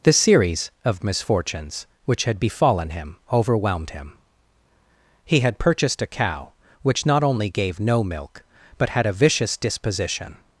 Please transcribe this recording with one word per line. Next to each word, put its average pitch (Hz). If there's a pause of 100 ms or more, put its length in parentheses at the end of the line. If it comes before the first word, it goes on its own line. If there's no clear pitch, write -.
The 156
series 98 (120)
of 107
misfortunes 90 (200)
which -
had 110
befallen 104
him 78 (140)
overwhelmed 104
him. - (1040)
He 151
had 123
purchased -
a 117
cow 82 (280)
which 135
not 147
only 113
gave 92
no 117
milk 78 (360)
but 123
had 117
a 104
vicious 117
disposition. 98 (240)